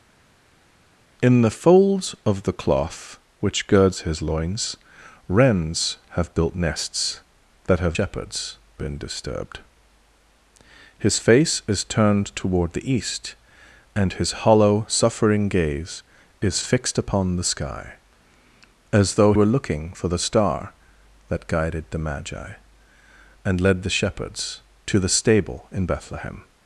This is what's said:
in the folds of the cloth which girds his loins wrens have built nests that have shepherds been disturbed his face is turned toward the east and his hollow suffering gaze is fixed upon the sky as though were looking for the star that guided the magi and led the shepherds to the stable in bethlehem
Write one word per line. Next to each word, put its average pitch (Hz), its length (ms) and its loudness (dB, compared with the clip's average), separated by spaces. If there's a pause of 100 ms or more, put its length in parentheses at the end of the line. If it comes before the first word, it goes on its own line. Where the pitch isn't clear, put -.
(1200)
in 123 220 6
the 113 80 4
folds 190 640 4 (100)
of 98 200 0
the 95 80 0
cloth - 640 -4 (220)
which - 260 -2
girds 95 360 4
his 80 200 -4
loins 82 540 -6 (520)
wrens 90 680 0 (120)
have - 260 -4
built 82 180 0
nests - 680 -6 (420)
that 87 160 0
have 85 180 -2
shepherds - 680 -8 (180)
been 71 240 -8
disturbed - 600 -10 (1400)
his - 200 0
face 135 480 4
is 101 160 -2
turned 104 520 0
toward 90 400 -2
the - 180 -4
east - 440 -6 (580)
and 95 180 0
his - 320 -4
hollow 107 420 6
suffering 107 600 0
gaze 80 540 -2 (400)
is 95 180 -2
fixed - 380 -2
upon 95 380 -2
the 90 140 -4
sky - 440 -10 (1000)
as 101 220 4
though 104 180 6
were 104 200 4
looking 85 400 -4
for - 160 -6
the 85 120 -2
star 101 540 -2 (540)
that - 180 -6
guided 82 420 -4
the - 80 -6
magi 78 540 -8 (920)
and 92 160 0
led 92 220 2
the 98 140 -4
shepherds - 680 -6 (240)
to - 140 0
the 92 100 0
stable 82 640 0
in 90 160 -4
bethlehem - 580 -8 (200)